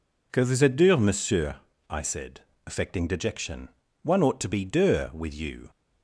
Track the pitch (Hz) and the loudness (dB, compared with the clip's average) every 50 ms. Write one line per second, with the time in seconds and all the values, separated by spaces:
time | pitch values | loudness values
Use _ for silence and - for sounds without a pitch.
0 | _ _ _ _ _ _ - 127 127 123 131 123 147 143 127 127 175 190 190 139 | _ _ _ _ _ _ 0 0 2 2 4 4 4 4 6 6 6 6 6 6
1 | 107 101 95 - - - 110 87 76 71 65 - _ _ _ _ _ _ 80 76 | 4 2 2 0 -2 0 0 0 0 -2 -6 -12 _ _ _ _ _ _ -8 -6
2 | 73 - - 76 67 64 65 - _ _ _ _ _ - - - 87 - - 95 | -6 -6 -8 -8 -10 -12 -16 -20 _ _ _ _ _ -10 -6 -6 -6 -4 -2 -4
3 | 85 82 92 80 - 107 - - - - 80 62 64 - _ _ _ _ _ _ | -2 -2 -2 -2 -4 -6 -6 -6 -10 -10 -10 -12 -14 -18 _ _ _ _ _ _
4 | _ - 180 196 170 185 - - - 101 107 101 95 95 - 160 196 185 113 76 | _ 0 2 4 4 2 2 -2 -4 -2 -2 -2 -4 -2 0 2 2 2 2 0
5 | 65 62 69 80 80 78 71 76 80 73 64 60 60 60 _ _ _ _ _ _ | -2 -6 -8 -8 -8 -8 -8 -8 -10 -10 -10 -12 -18 -20 _ _ _ _ _ _